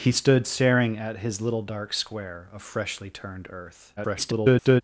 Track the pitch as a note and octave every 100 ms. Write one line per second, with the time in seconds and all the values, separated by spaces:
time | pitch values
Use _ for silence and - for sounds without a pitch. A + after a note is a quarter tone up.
0 | B2 A#2+ - C3 B2+ - C3 B2 A#2+ G#2+
1 | A2 A2 A2+ G2 A2+ A2+ G#2+ G#2+ G#2 -
2 | - G#2+ F#2+ F2 F#2 G2+ - A#2 G#2 -
3 | G2 - G2+ F#2 F2+ F#2 F2 - - -
4 | G#2 F#2+ - A2+ A2 B2+ - B2+